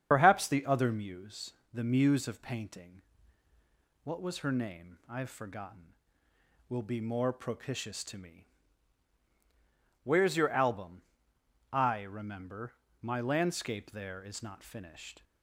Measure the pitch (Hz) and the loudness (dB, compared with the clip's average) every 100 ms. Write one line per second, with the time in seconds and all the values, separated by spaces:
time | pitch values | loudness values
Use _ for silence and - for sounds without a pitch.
0 | _ 139 175 196 - 139 135 135 127 110 | _ 8 8 8 2 0 4 4 4 0
1 | 101 90 104 - - _ _ 113 117 127 | -6 -10 -14 -14 -14 _ _ -4 2 6
2 | 139 139 123 107 - 117 104 95 87 95 | 6 4 0 -8 -6 -6 -6 -12 -18 -20
3 | _ _ - _ _ _ _ _ _ _ | _ _ -20 _ _ _ _ _ _ _
4 | 139 170 180 175 143 131 113 85 87 87 | -8 -6 -6 -4 0 0 -2 -8 -16 -20
5 | - 120 127 - 104 104 95 95 85 - | -10 -8 -8 -10 -10 -10 -12 -14 -20 -20
6 | _ _ _ _ _ _ _ 123 107 120 | _ _ _ _ _ _ _ -6 -2 -4
7 | 113 117 127 127 - 110 - 127 110 - | -2 2 0 0 -6 -6 -6 -6 -6 -10
8 | - 101 90 85 _ _ _ _ _ _ | -10 -12 -16 -20 _ _ _ _ _ _
9 | _ _ _ _ _ _ _ _ _ _ | _ _ _ _ _ _ _ _ _ _
10 | 117 170 196 160 151 131 131 101 87 90 | 2 4 4 4 4 4 4 2 -10 -16
11 | _ _ _ _ _ _ _ 135 123 110 | _ _ _ _ _ _ _ 2 2 0
12 | 98 104 104 98 92 98 120 _ _ _ | -6 -8 -8 -10 -10 -10 -12 _ _ _
13 | 113 123 120 151 175 170 - 104 - 107 | -4 -2 2 2 2 0 -4 -6 -6 -10
14 | 98 92 98 101 113 95 - 113 87 78 | -8 -8 -10 -10 -10 -12 -14 -14 -14 -16
15 | - - _ _ | -18 -18 _ _